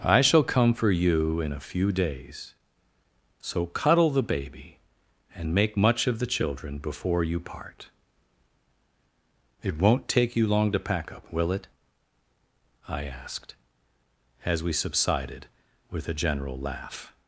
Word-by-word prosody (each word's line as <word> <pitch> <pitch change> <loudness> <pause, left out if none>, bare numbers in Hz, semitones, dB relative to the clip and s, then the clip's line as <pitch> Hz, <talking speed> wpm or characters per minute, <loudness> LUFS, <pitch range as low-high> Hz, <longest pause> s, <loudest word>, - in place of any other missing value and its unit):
"I 120 - +7
shall 145 +4 +7
come 120 -3 +4
for 115 -2 +1
you 85 -3 +2
in 75 -2 -3
a 70 -3 -11
few 95 +2 0
days; 85 -9 -5 0.8
so 85 0 -3
cuddle 160 - +4
the 135 -2 +1
baby 70 0 -6 0.6
and 80 -1 -4
make 105 +2 +2
much 115 +5 +4
of 120 -1 0
the 125 - 0
children 70 - -3
before 80 +4 -2
you 85 +1 -2
part. - - -14 1.7
It - - -4
won't 105 +9 +4
take 120 -2 +2
you 115 -1 +4
long 105 0 +2
to 100 - +1
pack 90 -6 -4
up, - - -17
will 85 +2 0
it?" 95 - -3 1.2
I 70 +1 -5
asked, 65 -2 -10 0.9
as 85 -2 0
we 85 -1 -2
subsided - - 0 0.4
with - - -6
a 85 - -3
general 70 -4 -2
laugh. 70 +1 -9
85 Hz, 140 wpm, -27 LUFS, 75-110 Hz, 1.7 s, I